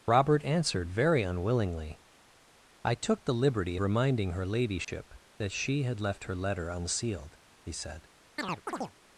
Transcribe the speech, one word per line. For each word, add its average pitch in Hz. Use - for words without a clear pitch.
Robert 143
answered 139
very 127
unwillingly. 90
"I 120
took -
the 135
liberty 110
reminding 107
her 92
ladyship 104
that 101
she 139
had 123
left 101
her 95
letter 92
unsealed," 87
he 80
said. 76